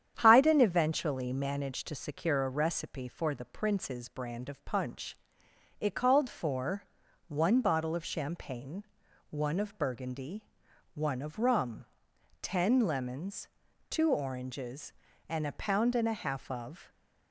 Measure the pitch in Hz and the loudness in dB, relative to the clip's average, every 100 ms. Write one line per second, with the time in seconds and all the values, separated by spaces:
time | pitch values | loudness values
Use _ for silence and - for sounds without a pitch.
0 | _ - 226 240 302 302 220 170 156 - | _ 4 10 10 10 6 6 4 2 0
1 | 160 131 127 135 139 143 139 - - 151 | -2 -2 -2 -2 -2 -2 -4 -6 -8 -8
2 | - - 170 143 135 131 160 - 147 139 | -8 -4 0 0 0 0 0 -2 -8 -8
3 | 127 - 160 127 123 - 214 202 - 123 | -8 -4 -4 -4 -10 -4 0 0 -2 -8
4 | 123 - 120 120 123 139 - 202 147 - | -8 -8 -6 -6 -8 -8 -4 -2 -2 -6
5 | - - _ _ _ _ _ - 202 - | -12 -14 _ _ _ _ _ -6 -6 0
6 | 247 269 262 - 151 131 131 202 - _ | 4 4 2 -4 -2 -2 -4 -6 -10 _
7 | _ _ _ 147 165 247 226 160 160 170 | _ _ _ 0 2 4 4 2 0 -4
8 | - 165 143 170 - 120 127 180 - _ | -4 -6 -4 -6 -8 -8 -8 -10 -12 _
9 | _ _ _ 147 147 170 208 - 135 123 | _ _ _ -4 -2 0 -4 -2 -4 -2
10 | 127 127 135 208 _ _ _ - _ 147 | -6 -6 -8 -10 _ _ _ -20 _ -4
11 | 151 127 147 180 247 220 123 156 - _ | -2 -2 -6 0 2 2 0 -6 -14 _
12 | _ _ _ _ - 190 185 254 208 139 | _ _ _ _ -4 0 4 4 4 0
13 | 123 131 185 - - _ _ _ _ - | -2 -4 -6 -8 -16 _ _ _ _ 0
14 | 320 233 135 127 127 135 123 135 - - | 2 2 0 -4 -6 -6 -8 -10 -14 -20
15 | _ _ - 156 151 - - 202 240 240 | _ _ -6 -2 -2 -4 0 2 2 2
16 | 226 220 151 135 - 123 120 170 - _ | 0 -2 -4 -4 -6 -8 -8 -12 -18 _
17 | _ _ _ | _ _ _